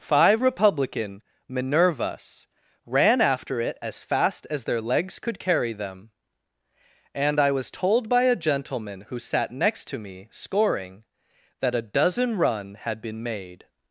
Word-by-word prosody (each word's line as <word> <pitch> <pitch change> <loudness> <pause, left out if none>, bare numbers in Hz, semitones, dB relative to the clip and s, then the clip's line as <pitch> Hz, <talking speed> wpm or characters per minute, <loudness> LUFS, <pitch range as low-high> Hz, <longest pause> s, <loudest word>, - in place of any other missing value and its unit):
Five 205 - +5
republican 140 - +1 0.3
Minervas 135 +4 0 0.4
ran 145 - +4
after 135 - +1
it 115 - -2
as - - -4
fast - - 0
as 150 -3 -3
their 115 - -1
legs 130 +11 +1
could 235 - -5
carry 155 -11 +1
them; 100 0 -9 1.0
and 145 +1 +1
I 140 -1 +5
was 135 -2 0
told 215 +5 +1
by 245 +2 +4
a 250 -1 +5
gentleman 125 - -3
who 125 - -6
sat 120 0 0
next 210 - +1
to 135 - -4
me 95 0 -13
scoring, 110 - -1 0.6
that 125 -2 +1
a 120 - +1
dozen 205 - +1
run 100 - -1
had 110 0 -6
been 110 0 -8
made. 95 -7 -7
130 Hz, 145 wpm, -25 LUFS, 110-180 Hz, 1.0 s, Five